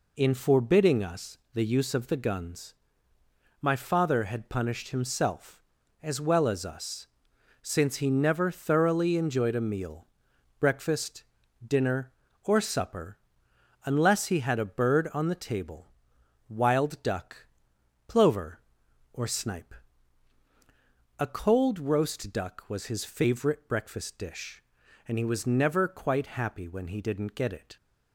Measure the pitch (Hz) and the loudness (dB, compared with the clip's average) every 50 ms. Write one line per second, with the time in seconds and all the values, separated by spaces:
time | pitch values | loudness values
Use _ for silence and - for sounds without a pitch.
0 | _ _ _ - 135 135 131 127 - 147 139 131 120 117 165 202 196 185 139 110 | _ _ _ 2 2 2 2 2 4 4 6 6 6 6 4 6 6 6 4 4
1 | 98 87 80 76 - - - _ _ _ _ 113 113 110 120 131 135 - - 127 | 0 -4 -8 -12 -14 -16 -16 _ _ _ _ -2 0 2 2 0 2 0 -2 -4
2 | 120 - 165 135 120 117 98 92 87 87 87 - - - _ _ _ _ _ _ | -2 -2 -4 -2 -2 -2 -2 -2 -6 -8 -12 -14 -16 -18 _ _ _ _ _ _
3 | _ _ _ _ _ _ _ _ _ _ _ _ - 143 135 127 - - 180 175 | _ _ _ _ _ _ _ _ _ _ _ _ 0 0 0 0 0 0 2 2
4 | 180 151 147 117 107 98 117 117 110 _ - 131 117 120 120 - - - - 127 | 2 4 2 0 0 -2 -6 -8 -8 _ -2 -2 -2 -2 -4 -6 -8 -6 -4 -4
5 | 127 127 - - 160 113 82 - - - - _ _ _ _ _ _ _ _ _ | -2 -4 -2 0 0 0 -2 -4 -14 -20 -20 _ _ _ _ _ _ _ _ _
6 | - 156 139 127 147 151 165 170 156 120 101 87 95 92 82 80 - - - - | -8 -8 -6 -4 0 2 2 4 4 2 0 -2 -6 -10 -10 -10 -12 -10 -10 -12
7 | - _ _ _ _ _ _ _ _ _ _ _ _ - - 160 147 139 131 - | -14 _ _ _ _ _ _ _ _ _ _ _ _ -2 2 2 2 2 0 -2
8 | 143 135 135 135 143 151 160 165 180 185 165 - - - 156 160 165 165 165 165 | 0 2 2 4 2 2 2 2 -2 -2 -4 -6 -2 2 2 4 4 2 2 2
9 | 170 175 170 170 165 160 131 135 120 117 113 120 113 110 104 98 92 82 78 80 | 0 2 0 0 0 0 0 0 0 0 0 0 -2 -2 -4 -4 -6 -8 -10 -16
10 | - _ _ _ _ _ _ _ _ _ _ _ 147 139 135 135 - - 156 147 | -20 _ _ _ _ _ _ _ _ _ _ _ 0 0 0 0 -2 -4 -2 -2
11 | - - _ - _ _ _ _ _ _ _ _ 120 113 139 135 131 127 127 131 | -4 -10 _ -18 _ _ _ _ _ _ _ _ -4 0 2 2 2 2 0 -2
12 | 131 - _ _ _ _ _ _ _ - 208 220 208 - - 127 92 - - 90 | -4 -8 _ _ _ _ _ _ _ 2 2 2 2 0 -2 -2 -2 -4 -6 -10
13 | 82 87 98 _ _ _ _ _ _ _ _ _ _ _ _ _ - 139 139 147 | -10 -10 -14 _ _ _ _ _ _ _ _ _ _ _ _ _ -4 0 2 4
14 | 160 185 208 196 - - 185 160 117 131 123 113 110 98 - - 123 123 139 156 | 4 4 4 2 0 -2 -2 -2 0 0 0 0 -2 -4 0 0 2 4 4 2
15 | 160 160 - 147 156 165 180 - - - 120 98 87 80 80 73 - _ _ _ | 2 0 -4 -4 -2 -2 -4 -6 -6 -6 -6 -6 -6 -8 -14 -16 -18 _ _ _
16 | _ _ _ _ _ _ _ _ _ _ 110 107 120 120 127 131 143 147 143 - | _ _ _ _ _ _ _ _ _ _ -2 2 2 4 4 4 2 -2 -4 -4
17 | - 120 98 87 - _ - - - _ _ _ _ _ _ _ _ _ _ _ | -4 -4 -4 -4 -8 _ -20 -20 -20 _ _ _ _ _ _ _ _ _ _ _
18 | _ - - 233 220 170 113 101 82 78 - _ _ _ _ _ _ _ _ _ | _ 0 4 6 6 6 4 2 -8 -10 -14 _ _ _ _ _ _ _ _ _
19 | _ _ - - 120 113 - - - 110 95 82 - _ - - - _ _ _ | _ _ -8 -6 -6 -4 -4 -4 -4 -6 -6 -6 -12 _ -20 -20 -20 _ _ _
20 | _ _ _ _ _ _ _ _ _ _ _ _ _ _ _ _ _ _ _ _ | _ _ _ _ _ _ _ _ _ _ _ _ _ _ _ _ _ _ _ _
21 | _ _ _ - 147 - - - - 208 226 254 262 262 220 175 143 139 151 147 | _ _ _ -6 -6 -6 -6 -2 2 4 4 4 4 2 0 -2 -2 0 2 2
22 | 160 147 - - - 101 - 110 90 90 _ - - - 104 95 - - 113 104 | 2 0 -2 -8 -12 -6 -6 -4 -6 -6 _ -16 -12 -8 -8 -8 -6 -6 -6 -6
23 | - - - - 160 120 123 120 - 143 151 - _ _ 120 110 - - - 101 | -6 -10 -2 0 2 2 2 2 0 -2 -2 -2 _ _ -4 -4 -4 -6 -12 -10
24 | - - _ - 101 82 - - - - - - _ _ _ _ _ _ - _ | -12 -12 _ -12 -12 -12 -10 -12 -14 -14 -16 -20 _ _ _ _ _ _ -20 _
25 | _ - 117 113 117 117 117 107 - 123 123 127 143 151 151 185 185 180 - - | _ -6 -4 -2 0 0 -2 -2 0 0 2 4 4 4 2 2 0 0 -2 -6
26 | - 147 131 139 135 - - 127 120 107 - - 90 85 87 95 92 85 98 107 | -2 0 0 0 -2 -4 -4 -4 -4 -4 -4 -8 -12 -10 -8 -8 -8 -6 -8 -6
27 | 95 110 104 95 104 104 _ - 131 113 92 78 _ _ - _ _ _ _ _ | -4 -4 -4 -4 -6 -8 _ -4 -4 -4 -4 -8 _ _ -20 _ _ _ _ _
28 | _ _ | _ _